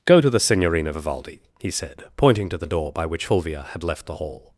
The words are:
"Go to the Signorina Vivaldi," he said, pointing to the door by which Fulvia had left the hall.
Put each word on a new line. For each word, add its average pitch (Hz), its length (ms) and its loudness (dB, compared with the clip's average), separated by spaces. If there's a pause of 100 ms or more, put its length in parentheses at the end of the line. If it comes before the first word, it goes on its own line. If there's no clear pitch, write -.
"Go 175 120 10
to 143 120 6
the 117 100 2
Signorina 85 540 2
Vivaldi," 76 500 -8 (180)
he 98 120 -6
said, - 340 -10 (120)
pointing 104 340 4
to 90 80 -6
the 82 80 -8
door 78 260 -4
by 82 140 -4
which 82 180 -6
Fulvia 80 480 -2
had 82 140 -10
left 82 220 -6
the 80 100 -10
hall. 76 420 -12